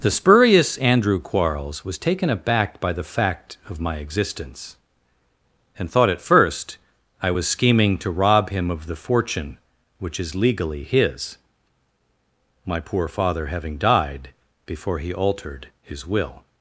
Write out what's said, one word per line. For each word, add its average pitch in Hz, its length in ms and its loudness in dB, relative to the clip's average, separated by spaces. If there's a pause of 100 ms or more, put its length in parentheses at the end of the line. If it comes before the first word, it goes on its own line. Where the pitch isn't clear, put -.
The 107 80 2
spurious 196 680 6
Andrew 117 400 4
Quarles 76 680 -2
was 95 140 -6
taken 180 280 -2
aback 113 520 0
by 90 120 -2
the 85 120 -4
fact - 560 -4 (100)
of 80 100 -8
my 82 180 -4
existence, 76 760 -6 (1040)
and 87 120 -6
thought 123 180 4
at 90 140 -2
first - 560 2 (420)
I 92 120 0
was 87 180 0
scheming 110 500 2
to 95 120 -6
rob 101 400 2
him 90 180 -2
of 78 160 -4
the 82 100 -6
fortune 87 600 -4 (400)
which 90 220 -8
is 85 160 -8
legally 92 480 -2
his, 87 560 -2 (1200)
my 85 160 -4
poor 85 300 -4
father 85 380 -2
having 78 320 -6
died 73 560 0 (320)
before 82 320 -4
he 87 160 -6
altered 92 540 -4 (120)
his 71 260 -14
will. 98 360 -4 (180)